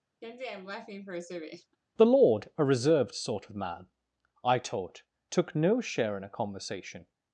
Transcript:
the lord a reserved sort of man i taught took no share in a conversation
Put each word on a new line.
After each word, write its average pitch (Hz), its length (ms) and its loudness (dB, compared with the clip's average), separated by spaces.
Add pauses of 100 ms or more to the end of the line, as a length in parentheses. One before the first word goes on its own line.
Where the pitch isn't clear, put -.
(2000)
the 220 80 8
lord 226 440 6 (100)
a 156 60 4
reserved 135 500 4
sort - 340 -6
of 101 60 -18
man 90 320 -8 (580)
i 123 140 4
taught - 440 -8 (280)
took - 240 0
no 180 240 4
share 110 380 -2
in 95 80 -10
a 101 40 -16
conversation 98 800 -8 (260)